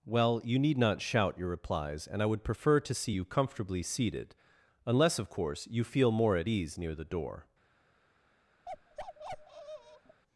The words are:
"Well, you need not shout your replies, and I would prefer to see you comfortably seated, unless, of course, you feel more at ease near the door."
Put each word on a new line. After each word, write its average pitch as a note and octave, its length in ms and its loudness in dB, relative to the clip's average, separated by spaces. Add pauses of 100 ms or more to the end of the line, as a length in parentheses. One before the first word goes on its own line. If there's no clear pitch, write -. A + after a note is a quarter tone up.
"Well, A#2 380 2
you A#2+ 140 0
need C#3 220 2
not G#2+ 200 6
shout G2+ 380 2
your F2+ 120 -2
replies, D#2 580 -4
and G2+ 160 -2
I - 20 2
would G#2+ 180 0
prefer D3 360 4
to C#3+ 140 -4
see - 180 -4
you F#2 160 -2
comfortably F#2+ 560 -2
seated, E2 520 -2 (520)
unless, C3+ 340 2
of G2+ 80 -6
course, D2+ 400 -6
you A#2 160 -2
feel B2+ 280 2
more A2 260 2
at E2+ 100 0
ease F#2 300 -2
near E2 180 -4
the D#2 80 -10
door." D2+ 460 -8 (2750)